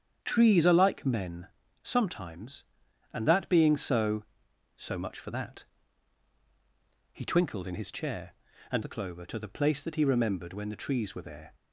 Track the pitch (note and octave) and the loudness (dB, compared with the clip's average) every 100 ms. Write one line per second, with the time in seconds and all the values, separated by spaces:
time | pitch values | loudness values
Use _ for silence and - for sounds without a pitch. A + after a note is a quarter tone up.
0 | _ _ - - A#3 F#3+ E3 E3+ G3 - | _ _ -2 4 6 6 6 6 6 2
1 | C#3 A#2 F2+ E2+ F2+ _ _ _ - B3 | -2 0 -4 -8 -12 _ _ _ -2 0
2 | G3 - F2 E2 A#2 - _ _ _ _ | 0 -6 -12 -10 -12 -14 _ _ _ _
3 | _ - A2+ F#3+ - E3+ D#3 D3 - A#2+ | _ -2 2 2 4 4 6 4 2 2
4 | G#2+ G#2+ - _ _ _ _ _ - F#2 | 2 -2 -6 _ _ _ _ _ -8 -6
5 | F#2+ - - A#2+ A#2+ - - _ _ _ | -6 -8 -8 -6 -8 -12 -20 _ _ _
6 | _ _ _ _ _ _ _ _ _ _ | _ _ _ _ _ _ _ _ _ _
7 | _ - B2 F3 F3+ F#2+ F2+ F2+ G#2+ - | _ -10 0 0 0 -4 -4 -4 -6 -6
8 | D3+ G2 F#2 _ _ _ - A#2+ - - | -6 -6 -10 _ _ _ -4 -4 -4 -6
9 | F#2 F2 F2 A2 G2+ - D3 C#3+ E3+ D#3 | -6 -8 -8 -8 -8 0 0 0 -4 0
10 | C#3+ B2 A2+ F#2 E2+ F#2+ G#2 G#2 - C3 | 2 4 2 0 -4 -6 -6 -6 -2 -2
11 | G#2 - D#2 D2+ D#2 _ _ | -2 -6 -10 -14 -16 _ _